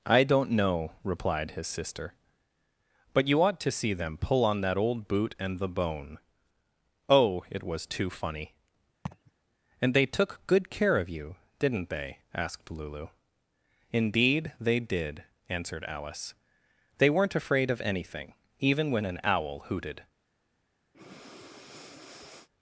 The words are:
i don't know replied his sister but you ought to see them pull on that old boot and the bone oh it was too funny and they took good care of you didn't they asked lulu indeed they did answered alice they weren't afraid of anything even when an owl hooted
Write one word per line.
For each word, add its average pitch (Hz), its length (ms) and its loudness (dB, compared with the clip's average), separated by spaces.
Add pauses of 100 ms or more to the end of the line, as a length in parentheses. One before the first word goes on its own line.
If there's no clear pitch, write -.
i 139 180 8
don't 135 280 4
know 95 420 2 (100)
replied 82 480 -2
his - 160 -8
sister - 480 -8 (960)
but 135 140 4
you 143 140 4
ought 190 180 4
to 139 120 0
see 110 220 -2
them 82 240 -4
pull 131 260 2
on 104 180 2
that 95 160 2
old 113 300 -2
boot 104 300 0
and 95 220 -4
the 95 80 -2
bone 80 500 -4 (920)
oh 113 440 4
it 98 100 -6
was 85 240 -4
too - 240 -4
funny 78 460 -8 (1300)
and 127 120 2
they 139 120 6
took - 420 -2
good 190 220 2
care 196 280 2
of 90 120 -2
you 78 260 -10 (240)
didn't 117 300 0
they 73 300 -8 (140)
asked - 380 -6
lulu 76 380 -10 (840)
indeed 117 680 2
they 117 220 0
did 82 460 -4 (240)
answered 87 340 -6
alice 76 500 -10 (640)
they 139 120 6
weren't 190 260 0
afraid 131 340 0
of 120 120 -2
anything 85 520 -4 (260)
even 139 300 2
when 107 160 0
an 90 200 -4
owl 78 420 0
hooted 80 380 -6 (2500)